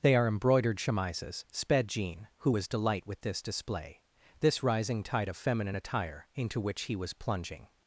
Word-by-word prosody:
"They 140 -3 +8
are 120 -1 +6
embroidered 115 0 +4
chemises," 95 -4 -2
sped 130 -6 +3
Jean, 100 -1 -4
who 135 - +3
was 105 -7 +2
delight 110 -4 0
with - - -8
this - - -3
display, - - -5 0.4
this 155 -2 +5
rising 110 -2 +2
tide 100 0 -1
of 90 - -6
feminine 105 -6 0
attire 95 - -4
into 120 -2 -2
which 100 0 -2
he 115 - -2
was 90 -3 -5
plunging. 90 -4 -5
110 Hz, 175 wpm, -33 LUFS, 95-120 Hz, 0.4 s, They